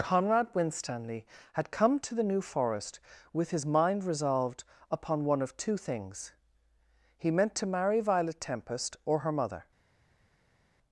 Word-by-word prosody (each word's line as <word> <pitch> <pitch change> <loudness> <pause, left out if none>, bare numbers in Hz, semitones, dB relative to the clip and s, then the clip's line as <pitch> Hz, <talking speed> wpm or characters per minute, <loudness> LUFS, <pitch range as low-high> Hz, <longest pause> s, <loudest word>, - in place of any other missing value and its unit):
Conrad 210 +6 +4
Winstanley 120 -10 -3 0.3
had 155 - -2
come 230 +7 +4
to 250 - -6
the 230 - +2
New 195 -2 +1
Forest 120 - -2 0.3
with 165 +1 -1
his 160 -4 -1
mind 170 +6 +4
resolved 135 -7 0 0.3
upon 155 -2 -1
one 145 -2 +3
of 130 - -6
two 215 -1 -1
things. 105 - -7 0.9
He 165 - +1
meant 195 +6 +3
to 215 - 0
marry 190 +4 +2
Violet 175 -7 +1
Tempest 120 -2 -4
or 155 0 +3
her 155 +1 -1
mother. 125 -10 -3
160 Hz, 145 wpm, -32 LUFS, 130-195 Hz, 0.9 s, Conrad